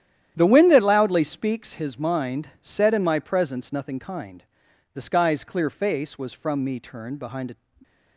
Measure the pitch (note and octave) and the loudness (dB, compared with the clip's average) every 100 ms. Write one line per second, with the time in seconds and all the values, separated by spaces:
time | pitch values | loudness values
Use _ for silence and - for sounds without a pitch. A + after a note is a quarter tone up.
0 | _ _ _ E3 F3 C4 F4 C#4+ G3+ G#3 | _ _ _ 2 6 8 8 6 6 4
1 | G#3+ F3 D3+ - G#3+ A3+ - - D3+ A#2 | 4 2 -2 -4 -4 -4 -8 -8 -10 -6
2 | D#3 F3 B2+ C3+ D3+ _ - - G#3+ G#3+ | -2 -2 -2 -6 -8 _ -12 0 2 2
3 | F3 D#3 - F#3 D#3+ B2+ - C#3+ C3+ C3 | 0 0 -2 -2 -2 -4 -6 -8 -6 -10
4 | - F3+ G2+ F2+ _ _ _ _ _ C#3 | -8 -10 -12 -16 _ _ _ _ _ -14
5 | - F3 E3+ D3+ - F#3 D3+ - G3+ D3 | -2 2 2 0 -4 -4 -4 -2 -2 -2
6 | D#3 - B2+ - D#3+ C#3+ C3+ B2+ - A#2+ | -6 -10 -12 -8 -6 -4 -4 -6 -12 -14
7 | A2+ C#3+ B2 C3 B2+ A#2 _ _ _ _ | -12 -10 -10 -10 -10 -14 _ _ _ _
8 | _ | _